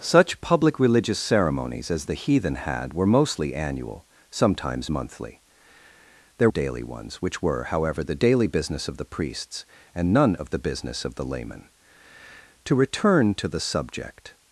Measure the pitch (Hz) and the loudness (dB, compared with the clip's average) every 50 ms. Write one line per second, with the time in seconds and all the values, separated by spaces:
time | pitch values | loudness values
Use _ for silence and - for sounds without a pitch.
0 | - - - 165 185 - - _ - - 170 160 156 156 139 - 131 120 117 117 | -2 6 6 6 6 6 0 _ 0 2 2 4 4 2 4 4 4 6 6 4
1 | 95 110 101 - - - 123 104 90 78 69 67 64 62 60 - - - 85 78 | 4 2 -2 -2 0 2 4 4 4 4 2 0 -4 -6 -8 -8 -6 -4 -4 -4
2 | 71 - 82 - - - 139 135 95 80 67 65 - 78 67 60 64 64 73 85 | -4 -6 -8 -4 0 2 2 2 2 0 -4 -4 -6 -6 -6 -6 -6 -6 -2 0
3 | 95 101 113 135 151 143 - - 78 71 64 73 80 71 69 65 62 55 52 - | 2 4 6 4 4 2 0 -4 -4 -4 -4 -4 -4 -4 -4 -6 -8 -10 -12 -14
4 | _ _ _ _ _ _ - - 123 107 90 - - 67 64 64 60 - 76 67 | _ _ _ _ _ _ -2 2 2 2 2 0 -4 -6 -6 -6 -4 -4 -4 -4
5 | 62 58 - - 57 55 - _ _ _ _ _ _ _ - - - - _ _ | -4 -8 -10 -12 -12 -14 -14 _ _ _ _ _ _ _ -20 -20 -20 -20 _ _
6 | _ _ _ _ _ _ _ - 120 113 - 82 71 67 62 60 58 60 62 57 | _ _ _ _ _ _ _ 2 2 2 4 2 -4 -4 -4 -8 -10 -10 -12 -12
7 | 53 - - - - 92 - - - 82 69 62 62 - 85 80 80 78 76 - | -12 -14 -10 -6 -6 -6 -4 -2 -2 -2 -2 -2 -4 -4 -2 -2 -2 -2 -2 -4
8 | 73 69 78 71 - 117 131 123 113 87 - 80 78 - 76 67 - - 69 67 | -6 -6 -2 2 2 4 4 4 2 0 0 -2 -2 -2 -6 -6 -6 -8 -8 -10
9 | - _ - - 85 65 58 - - _ - - - _ - - - _ _ 87 | -12 _ -6 -6 -6 -6 -6 -10 -14 _ -14 -16 -16 _ -20 -20 -20 _ _ -2
10 | 87 87 98 135 151 117 87 - 76 - - 76 - 78 65 - - 62 62 - | 0 4 4 4 4 4 2 0 -4 -6 -6 -4 -4 -4 -6 -4 -8 -8 -10 -6
11 | - 67 64 - 71 65 67 62 58 57 52 50 50 _ _ _ _ _ _ _ | -8 -8 -8 -6 -8 -6 -6 -8 -8 -10 -14 -16 -20 _ _ _ _ _ _ _
12 | - - - - - - - - - _ _ _ _ - 147 123 135 - - - | -20 -20 -20 -20 -20 -20 -20 -20 -20 _ _ _ _ 0 2 2 2 2 0 0
13 | - 208 190 156 120 104 98 - - 90 80 80 - - - 85 67 62 - - | 2 4 6 6 4 4 2 0 -4 -4 -4 -4 -6 -2 -4 -4 -4 -4 -10 -12
14 | - 62 _ - _ - _ _ _ _ | -12 -12 _ -20 _ -20 _ _ _ _